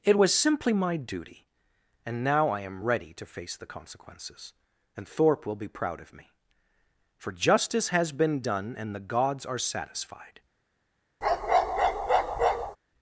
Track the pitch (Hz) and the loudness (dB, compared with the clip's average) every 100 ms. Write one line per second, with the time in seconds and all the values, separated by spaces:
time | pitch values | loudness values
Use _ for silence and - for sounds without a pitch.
0 | - 208 190 - 302 294 - 208 180 170 | 4 6 6 6 2 2 2 2 2 -2
1 | 120 92 82 - _ _ _ _ _ _ | -4 -8 -8 -18 _ _ _ _ _ _
2 | - 117 131 147 156 101 98 95 110 113 | -8 -2 2 4 2 0 -6 -4 0 0
3 | 80 80 104 - 87 - - - 80 - | -2 -16 -12 -12 -12 -12 -12 -14 -14 -18
4 | - - - - - _ _ _ _ - | -18 -16 -16 -16 -20 _ _ _ _ -14
5 | 101 - 156 143 - 107 104 - 92 82 | -10 2 4 4 -2 -8 -10 -6 -6 -6
6 | 78 - - _ _ _ _ _ _ _ | -14 -20 -20 _ _ _ _ _ _ _
7 | _ _ - 90 113 202 - 226 - 180 | _ _ -10 0 4 4 4 -2 0 0
8 | 170 135 160 143 117 98 104 117 110 101 | 0 2 2 2 -2 -2 -4 -8 -8 -8
9 | 95 117 135 139 127 123 - 104 76 - | -2 0 0 -2 -6 -6 -4 -6 -8 -10
10 | - - - - _ _ _ _ _ _ | -12 -16 -20 -20 _ _ _ _ _ _
11 | _ _ - 349 - - - - - 392 | _ _ -2 -2 2 2 2 0 0 0
12 | - - - - 466 - - - _ _ | 2 2 2 0 0 0 -6 -12 _ _